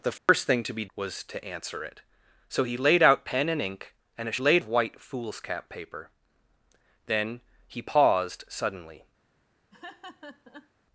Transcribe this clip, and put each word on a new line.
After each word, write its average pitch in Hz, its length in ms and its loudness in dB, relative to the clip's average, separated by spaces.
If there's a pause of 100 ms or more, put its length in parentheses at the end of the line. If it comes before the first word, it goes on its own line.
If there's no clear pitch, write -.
The 120 80 0
first - 360 2
thing 123 160 2
to 113 100 -6
be 110 120 -4 (100)
was 98 280 -6
to - 200 -10
answer 85 400 -8
it, - 180 -14 (460)
so - 160 0
he 120 140 -2
laid 156 260 4
out 143 220 6
pen 143 240 0
and 160 120 -2
ink 98 320 -8 (240)
and 113 120 -6
a - 80 -6
laid 147 260 4
of 131 100 0
white 113 320 0
foolscap 110 720 -8
paper. 80 400 -12 (960)
Then 110 340 -2 (260)
he - 160 -10
paused 101 680 2
suddenly. 87 580 -6 (1900)